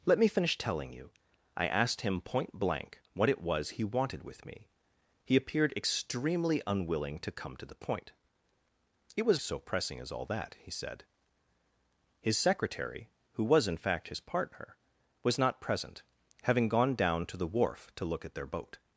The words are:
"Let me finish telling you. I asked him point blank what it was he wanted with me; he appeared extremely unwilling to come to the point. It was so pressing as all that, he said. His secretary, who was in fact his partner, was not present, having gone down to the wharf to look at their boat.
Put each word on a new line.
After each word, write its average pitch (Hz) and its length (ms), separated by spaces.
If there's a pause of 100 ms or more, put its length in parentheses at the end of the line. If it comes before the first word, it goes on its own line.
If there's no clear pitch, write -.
"Let 180 120
me 220 100
finish 180 300
telling 123 360
you. - 180 (440)
I 85 120
asked 107 340
him 95 200
point - 320
blank 92 480 (120)
what 104 160
it 139 100
was 80 320
he - 120
wanted 110 400
with - 220
me; - 220 (560)
he 131 120
appeared 147 420
extremely 160 880
unwilling 80 540
to - 120
come - 260
to - 100
the - 80
point. - 360 (1040)
It 226 120
was 185 120
so - 200
pressing - 400
as - 140
all 62 140
that, 104 340
he - 100
said. - 360 (1120)
His 110 160
secretary, 101 720 (280)
who 110 80
was 131 220
in 85 120
fact 87 320
his - 100
partner, - 560 (480)
was 120 140
not 131 240
present, - 400 (420)
having 120 220
gone 120 280
down 87 320
to - 100
the 90 80
wharf 90 520
to 98 80
look 82 200
at 80 80
their 71 140
boat. - 320 (180)